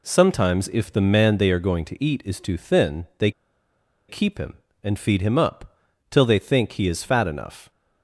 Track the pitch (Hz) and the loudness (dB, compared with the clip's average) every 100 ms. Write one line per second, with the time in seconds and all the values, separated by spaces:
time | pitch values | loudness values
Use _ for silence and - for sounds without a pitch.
0 | - - 185 - 92 90 98 113 - 107 | -2 2 2 4 0 0 -2 -4 -2 0
1 | 98 107 110 104 98 90 92 85 80 - | 2 4 4 4 2 2 0 -4 -6 -6
2 | 147 139 98 90 - 87 - 185 90 76 | -4 -4 -6 -8 -6 -6 0 0 0 -4
3 | 85 _ 104 - _ _ _ _ _ _ | -12 _ -4 -4 _ _ _ _ _ _
4 | _ - 202 - - - _ _ 101 101 | _ -4 -4 -4 -12 -12 _ _ -6 -4
5 | - 98 104 131 143 - - _ _ _ | 0 0 0 0 -2 -4 -20 _ _ _
6 | _ 151 123 101 - 135 104 - 92 82 | _ 2 4 2 2 -2 -2 -2 -4 -4
7 | - 123 92 71 50 - - _ _ _ | -2 -2 -2 -6 -12 -18 -20 _ _ _